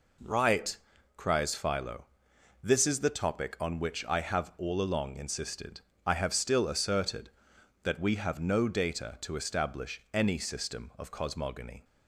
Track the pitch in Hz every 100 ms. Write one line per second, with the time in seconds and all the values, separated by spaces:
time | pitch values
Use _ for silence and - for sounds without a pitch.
0 | _ _ 117 110 123 101 - - _ -
1 | _ - 95 80 76 - 78 71 64 58
2 | - _ _ _ - _ 104 131 151 131
3 | 143 - 87 - 67 - 85 82 82 -
4 | - 85 80 90 85 - 87 90 98 82
5 | 69 67 71 - 76 - - - _ _
6 | - 82 90 - - 131 87 73 - 98
7 | 92 - - _ _ - _ _ 90 80
8 | 98 104 101 73 85 104 117 101 85 80
9 | 57 - - 76 - 90 73 67 64 -
10 | _ 107 107 82 - 71 - 58 60 -
11 | - - 78 76 69 64 60 62 _ _